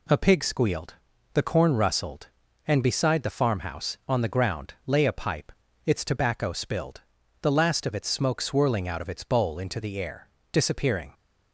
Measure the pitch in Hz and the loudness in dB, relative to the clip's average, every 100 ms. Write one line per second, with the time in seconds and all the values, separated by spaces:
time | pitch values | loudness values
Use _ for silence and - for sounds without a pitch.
0 | - 147 - 180 - - 113 82 82 - | 2 2 4 4 2 0 0 0 -6 -20
1 | _ _ _ - - 160 165 120 98 - | _ _ _ -2 2 4 4 4 2 0
2 | 82 67 - _ _ _ - 143 123 - | -6 -12 -18 _ _ _ 0 2 2 2
3 | 160 156 107 - 120 101 87 73 - - | 2 2 -2 0 0 0 -4 -8 -10 -10
4 | - 127 113 127 117 78 - - - 143 | -2 0 0 2 0 0 -10 -14 -2 2
5 | 139 - - 78 - _ _ _ - 147 | 2 0 -6 -6 -12 _ _ _ -2 -2
6 | - 131 123 113 98 85 - 98 71 - | -2 0 0 0 -4 -4 -6 -6 -6 -14
7 | _ _ _ _ 151 143 165 147 127 101 | _ _ _ _ 0 2 2 0 -4 -6
8 | - - 135 123 - 139 143 110 90 82 | -6 -2 -2 -2 -2 2 2 2 -2 -6
9 | 85 87 - 120 92 78 95 117 107 98 | -6 -10 0 0 0 -2 -6 -6 -6 -6
10 | 85 - - _ _ 160 - - 139 95 | -8 -10 -20 _ _ 0 0 -2 0 -2
11 | 71 _ _ _ _ | -6 _ _ _ _